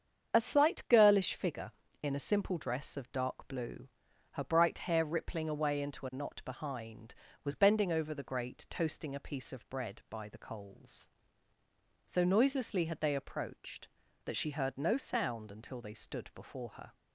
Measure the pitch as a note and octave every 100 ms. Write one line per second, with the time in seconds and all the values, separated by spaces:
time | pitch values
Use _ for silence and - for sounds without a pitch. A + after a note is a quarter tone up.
0 | _ _ _ A3+ - C#4+ D#4 - - A3+
1 | G#3 G3+ - - F3+ - F#2+ _ _ _
2 | D3 C#3 - G#3 F#3+ E3+ B2+ B2+ - C#3+
3 | B2 B2+ B2+ - - C3 A#2+ B2 C3 _
4 | _ _ _ - C#3 E3 E3+ - - E3
5 | D#3 E3 - E3+ D#3 D3+ D3 D3 C#3+ -
6 | C3 C3 C#3+ - - B2 D3 B2+ A2+ A2
7 | A2 - - - C#3+ C#3+ G3+ G#3+ F#3+ D#3+
8 | D#3 C#3+ C3+ B2+ B2 - - - D#3+ -
9 | D3 C#3 - C3+ - B2+ _ C3+ A2+ G2+
10 | _ A2 G#2 G#2+ - A2 G2+ F#2 - -
11 | - _ _ _ _ _ _ _ _ _
12 | - F3+ F3+ G3 C4+ C4+ - F#3+ D#3+ D#3+
13 | D3+ C#3 - - A#2+ - - - - _
14 | _ _ - A#2 D#3 C#3+ C3+ C3 D3+ C4+
15 | - A#3+ D#3 A#2 G#2+ G#2+ - B2 G#2+ A2+
16 | - C3 - - - C3+ A#2+ - - _
17 | _